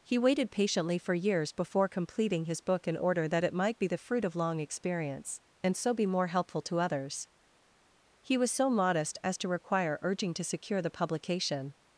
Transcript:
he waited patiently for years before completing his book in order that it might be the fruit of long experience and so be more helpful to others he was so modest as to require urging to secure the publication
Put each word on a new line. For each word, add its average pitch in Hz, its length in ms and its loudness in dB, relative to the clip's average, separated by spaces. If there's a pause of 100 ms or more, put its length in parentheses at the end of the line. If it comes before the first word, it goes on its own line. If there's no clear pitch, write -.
he - 160 0
waited 254 340 4
patiently 180 460 0
for 185 160 -2
years 175 380 0
before 196 360 0
completing 185 600 -2
his 165 160 -4
book 185 260 0
in 165 100 -2
order 175 300 2
that 170 160 2
it 180 100 0
might 196 260 0
be 190 80 2
the 170 100 0
fruit 240 260 -2
of 170 120 -4
long 165 260 0
experience 151 800 -6 (200)
and 185 140 2
so 247 180 0
be 220 120 2
more 185 220 2
helpful 170 360 -2
to 170 160 -2
others 156 480 -4 (960)
he 262 160 2
was 247 140 2
so 262 180 2
modest 180 540 2
as 185 160 -2
to 190 100 -4
require 175 520 0
urging 185 340 -2
to 175 80 -6
secure 180 380 -4
the 165 100 -2
publication 156 840 -4 (240)